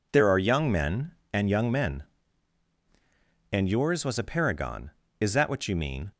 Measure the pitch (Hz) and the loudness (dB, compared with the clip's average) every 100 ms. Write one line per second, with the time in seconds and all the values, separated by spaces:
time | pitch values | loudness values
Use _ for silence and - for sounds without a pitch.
0 | _ 139 104 95 95 135 156 92 73 98 | _ 4 6 4 4 2 2 2 0 -2
1 | 156 - _ 104 101 104 117 131 110 69 | -6 -12 _ -2 2 2 0 -2 -2 -6
2 | - _ _ _ _ _ _ _ _ _ | -12 _ _ _ _ _ _ _ _ _
3 | _ _ _ _ _ 101 95 110 151 170 | _ _ _ _ _ -2 0 0 0 -2
4 | 135 120 - 165 156 73 64 55 58 _ | -4 -6 -4 -2 -2 -2 -6 -8 -14 _
5 | _ _ 104 117 151 139 - 87 73 65 | _ _ -2 0 0 -4 -2 -2 -2 -6
6 | 98 | -8